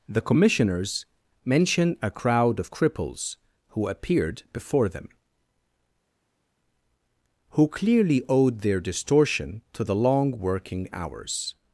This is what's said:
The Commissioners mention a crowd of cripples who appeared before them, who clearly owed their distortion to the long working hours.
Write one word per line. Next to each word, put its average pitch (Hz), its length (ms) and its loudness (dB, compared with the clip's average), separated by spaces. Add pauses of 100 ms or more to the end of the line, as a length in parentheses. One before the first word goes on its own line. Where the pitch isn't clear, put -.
The 110 140 0
Commissioners 117 840 2 (400)
mention 170 560 2
a 104 100 -4
crowd 120 480 2
of - 140 -8
cripples - 680 -4 (320)
who 107 180 -4
appeared 98 560 -2 (100)
before 120 360 -2
them, 78 200 -12 (2500)
who 151 160 4
clearly 196 600 2
owed 131 320 4
their 101 200 2
distortion 98 840 0 (100)
to - 120 -6
the 95 120 0
long 127 460 0
working 92 520 -4
hours. 76 640 -8 (180)